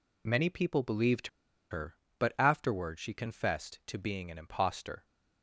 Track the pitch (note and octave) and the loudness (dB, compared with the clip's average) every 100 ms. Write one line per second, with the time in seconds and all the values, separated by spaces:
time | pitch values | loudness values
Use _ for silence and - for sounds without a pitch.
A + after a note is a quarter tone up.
0 | _ _ A2 A#2+ E3+ - F3 D3 B2 G#2+ | _ _ 0 2 2 0 0 0 0 2
1 | A#2+ A#2+ - _ _ _ _ E2+ D#2 _ | 4 4 -2 _ _ _ _ -6 -6 _
2 | _ _ A#2 - C3+ D3+ - F#2+ E2+ D#2 | _ _ -2 4 4 4 0 0 -4 -6
3 | - G#2 A2+ - G#2+ D#2 - - - G#2+ | -8 -6 -8 -2 0 0 -6 -16 -10 -6
4 | G#2 G2 F2 D#2+ D#2+ - F#2 - - D#2 | -4 -4 -8 -10 -10 0 0 0 -10 -10
5 | _ _ _ _ | _ _ _ _